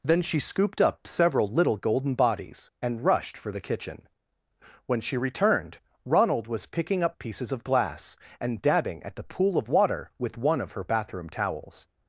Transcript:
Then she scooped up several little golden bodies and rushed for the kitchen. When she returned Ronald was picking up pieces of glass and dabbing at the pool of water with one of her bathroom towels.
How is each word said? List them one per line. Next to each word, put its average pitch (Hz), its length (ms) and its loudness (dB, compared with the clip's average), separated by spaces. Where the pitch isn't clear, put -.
Then 170 200 4
she - 160 2
scooped 196 420 0
up 127 260 2
several 135 400 2
little 120 300 2
golden 131 380 0
bodies 110 560 0
and 120 220 -4
rushed 165 320 0
for - 160 -8
the 98 80 -6
kitchen. - 480 -6
When 117 160 0
she 131 160 -4
returned 131 600 0
Ronald 143 420 2
was 113 180 -4
picking 175 380 -2
up - 140 -2
pieces 113 340 -6
of 127 120 -6
glass 107 520 0
and 117 220 -4
dabbing 143 420 2
at - 140 -10
the - 60 -10
pool 185 340 0
of 110 100 -2
water 139 500 2
with 120 200 -4
one 139 240 2
of 90 100 -6
her 98 140 -6
bathroom 104 420 -2
towels. - 640 -6